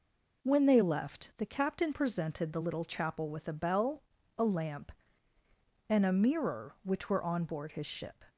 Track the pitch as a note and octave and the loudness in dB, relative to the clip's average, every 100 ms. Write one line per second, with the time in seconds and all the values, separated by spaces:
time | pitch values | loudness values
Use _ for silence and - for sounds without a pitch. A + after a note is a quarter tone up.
0 | _ _ _ _ C4 C#4+ C#4 B3+ F#3 D3+ | _ _ _ _ 2 4 8 8 6 0
1 | D3 - - - G#3 - C#4+ - E4 - | -4 -12 -18 -8 -6 -2 -2 0 -4 0
2 | C#4 F#3+ D#3+ - D#3+ E3 E3 D#3+ E3 - | -2 0 -4 -4 -4 -2 -4 -4 -6 -4
3 | D#3+ - D#3 D#3 - D3+ E3+ F#3+ A#3+ D4+ | -4 -4 -8 -6 -8 -4 0 0 0 -4
4 | _ _ _ - A3+ F3+ D#3+ C#3+ C#3+ - | _ _ _ -2 0 0 -4 -8 -14 -20
5 | _ _ _ _ _ _ _ _ _ G#3+ | _ _ _ _ _ _ _ _ _ 2
6 | F#3+ F#3 A3+ D#4+ A3 A2+ A2 - F#3+ F#3+ | 4 4 2 2 -2 -4 -10 -12 -4 -4
7 | - G3 E3+ E3+ E3 D3+ D3+ - D3 - | 0 -2 0 -4 -4 -6 -8 -8 -8 -10
8 | - - - | -12 -14 -20